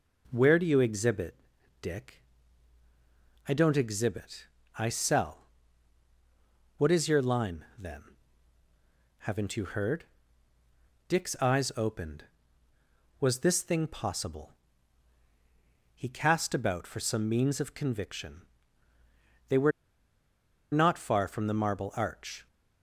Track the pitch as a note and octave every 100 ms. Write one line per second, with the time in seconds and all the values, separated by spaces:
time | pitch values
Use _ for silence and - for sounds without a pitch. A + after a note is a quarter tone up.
0 | _ _ - A#2+ C3+ E3+ F3 C#3 B2 G#2
1 | A#2 G2+ E2 _ _ _ _ _ F2+ F#2
2 | - - _ _ _ _ _ _ _ _
3 | _ _ _ _ - C#3+ D#3+ C#3 A#2 G#2
4 | A#2 - - - - _ _ - A2+ -
5 | - C#3+ E2 - _ _ _ _ _ _
6 | _ _ _ _ _ _ _ _ D3 F3
7 | D3 D3 B2 B2 G#2+ D#2+ - - F2+ D2
8 | - - _ _ _ _ _ _ _ _
9 | _ _ - G#2 G2+ - F2+ G#2+ G2+ E3
10 | - _ _ _ _ _ _ _ _ _
11 | _ F3+ F3+ - B2+ C3+ C3 - A2 -
12 | E2 D2 - _ _ _ _ _ _ _
13 | _ _ C3 B2+ F3+ - - E3 D#3+ -
14 | G#2+ - F2+ D#2 - _ _ _ _ _
15 | _ _ _ _ _ _ _ _ _ _
16 | B2+ - D3+ D#3+ - - A2 F2+ - A2+
17 | - A2+ G#2+ A#2 C3+ C#3 C#3+ - C#3+ G#2+
18 | F#2 - D#2+ D#2 - _ _ _ _ _
19 | _ _ _ _ _ C3+ D3 - _ _
20 | _ _ _ _ _ _ _ D3+ E3 -
21 | - G#2+ G2 - G#2+ G#2+ G#2 G2 G2 -
22 | G#2 - - - - _ _ _